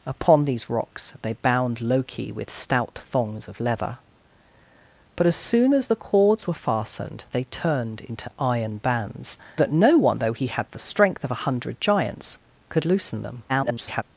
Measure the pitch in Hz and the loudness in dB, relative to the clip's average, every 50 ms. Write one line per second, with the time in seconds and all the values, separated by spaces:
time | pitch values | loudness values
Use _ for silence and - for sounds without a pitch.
0 | _ 143 135 _ - - 160 147 147 143 127 113 - - 120 113 - _ _ - | _ -8 -8 _ 6 6 6 6 6 2 0 -2 -2 -2 -2 -2 -2 _ _ -4
1 | - - - - - 110 113 - - 127 123 127 127 123 120 117 117 117 127 135 | -4 -4 -4 -6 -6 -6 -6 0 0 2 2 2 2 0 -2 -2 0 0 0 0
2 | 131 - - - 113 113 110 113 113 - - - - - 135 123 117 - _ - | 0 -2 -6 -8 -8 -6 -6 -8 -8 -8 -10 -12 -4 0 0 0 0 -2 _ -18
3 | - - - 135 117 107 107 107 - - - - 117 117 113 104 98 - 123 - | -14 -2 -2 -2 -2 -2 -6 -10 -12 -12 -8 -4 -2 -2 0 -2 -4 -6 -6 -10
4 | _ _ _ _ _ _ _ _ _ _ _ _ _ _ _ _ _ _ _ _ | _ _ _ _ _ _ _ _ _ _ _ _ _ _ _ _ _ _ _ _
5 | _ _ _ - 170 170 165 - - - - 233 247 262 285 277 247 - 226 - | _ _ _ 2 2 2 2 2 0 2 4 4 4 6 4 2 2 0 -2 -4
6 | - - - 196 202 202 214 220 - - 165 - - - 113 110 107 - - - | -2 2 4 4 6 4 4 2 -2 -6 -6 -4 -2 -2 0 0 0 -2 -4 -4
7 | 110 101 113 113 - - - 123 127 _ - - - 170 156 135 117 113 110 104 | -6 -8 -10 -14 -12 -4 -4 -4 -4 _ -8 -4 -2 0 0 0 -2 -4 -6 -10
8 | - - 117 - - 120 _ - 143 127 123 120 110 110 107 107 - 131 123 117 | -10 -10 -10 -10 -10 -14 _ -2 0 0 0 0 -2 -4 -6 -4 -2 0 0 0
9 | 104 - - - 123 - - _ - - - - 143 - 143 160 196 262 339 311 | -2 -6 -10 -10 -10 -10 -12 _ -16 -12 0 0 2 4 4 6 6 8 6 6
10 | 185 123 107 117 123 113 113 - 131 113 - - 113 _ - - - - - - | 6 4 2 2 0 -2 0 -2 -4 -4 -2 -4 -6 _ -10 -12 -10 -4 4 4
11 | 208 190 - - - 123 123 - - 143 131 123 - 120 123 _ - 208 208 196 | 4 4 4 -4 -6 -6 -6 -2 -2 -2 -2 -2 -4 -6 -6 _ 0 2 2 2
12 | 123 - - - - - - - _ _ _ _ _ _ - 160 151 165 185 196 | 2 -2 -6 -8 -10 -10 -10 -10 _ _ _ _ _ _ -2 -2 0 2 0 0
13 | - - - 107 107 110 120 120 - - 135 135 135 - 123 113 - - - - | 0 -2 -2 -4 -6 -8 -10 -12 -6 -2 -2 0 0 -2 -4 -6 -8 -6 -6 -6
14 | - _ _ | -6 _ _